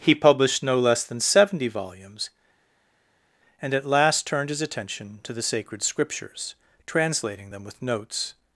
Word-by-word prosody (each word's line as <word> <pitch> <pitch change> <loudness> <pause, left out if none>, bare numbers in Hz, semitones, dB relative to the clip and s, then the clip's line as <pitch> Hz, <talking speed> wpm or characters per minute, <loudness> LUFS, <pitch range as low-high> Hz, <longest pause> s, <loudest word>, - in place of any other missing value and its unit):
He 155 - +7
published 140 -3 +5
no 130 -2 +2
less 120 -1 +3
than 120 - -10
seventy 195 - +5
volumes, 100 -1 -9 1.3
and 135 - -5
at 135 +1 0
last 155 +3 +4
turned 145 -1 -2
his 150 +1 -4
attention 105 -8 -7
to 125 - -10
the 115 - -8
sacred 110 -2 -3
Scriptures, - - -3 0.3
translating 115 -12 -2
them 100 0 -15
with 105 +4 -17
notes. 115 -3 -4
125 Hz, 145 wpm, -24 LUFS, 105-150 Hz, 1.3 s, He